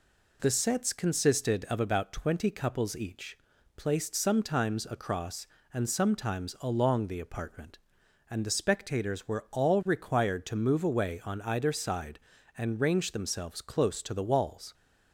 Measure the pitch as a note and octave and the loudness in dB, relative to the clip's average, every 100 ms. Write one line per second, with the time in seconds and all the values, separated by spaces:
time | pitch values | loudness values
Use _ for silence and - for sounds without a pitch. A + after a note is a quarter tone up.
0 | _ _ _ _ C#3 B2+ - B3 - - | _ _ _ _ 0 2 0 0 -2 0
1 | F3 D3+ D3+ B2+ - G#2 - A2 G#2+ G2+ | 0 4 4 4 2 0 0 -2 2 2
2 | G2 - D3+ E3+ G#3+ - C3 B2+ A2 - | 0 -2 0 2 0 0 -4 -2 -2 -2
3 | G2 - - - _ _ _ - D3+ D#3 | -8 -8 -16 -16 _ _ _ -6 0 0
4 | - - G3 A3 G#3 D3 A2 G#2+ - A2+ | 0 -2 2 2 2 0 0 -2 -4 -10
5 | - F#2 E2+ - - _ _ B2+ A#2+ - | -4 -4 -4 -10 -14 _ _ -4 -2 2
6 | G3+ G#3 A#2 F#2 F2+ - C3 A#2 B2 B2 | 2 2 0 -2 -4 -6 -2 2 4 4
7 | G2+ F2+ D#2+ - E2 - D2+ - _ _ | 0 -6 -6 -8 -8 -10 -16 -20 _ _
8 | _ _ _ A#2 G#2+ - - G3+ - C3+ | _ _ _ -4 -2 -2 0 0 0 -2
9 | G2+ F#2+ - G#2+ - C3 C#3 G3 F#3+ D#3+ | 0 -4 -2 -4 -4 0 4 4 2 -2
10 | - B2 A2 F#2 - G#2+ A#2 D#3 F3 A#2 | 2 2 4 0 -2 0 2 2 2 0
11 | F#2+ E2+ G#2 G2+ A2 A#2 D3 D3 - F2+ | 0 -4 -6 -6 -2 0 0 -2 -4 -4
12 | D2+ C#2+ _ - _ - A#2 A2 C#3+ F3+ | -6 -14 _ -20 _ -6 -4 0 2 2
13 | - G#2+ F#2 - E2+ - - - A#2 - | 0 -6 -4 -6 -8 -10 -6 0 2 0
14 | - G2+ G2+ C3+ E2 - - _ _ _ | -6 -4 2 2 0 -6 -18 _ _ _
15 | _ | _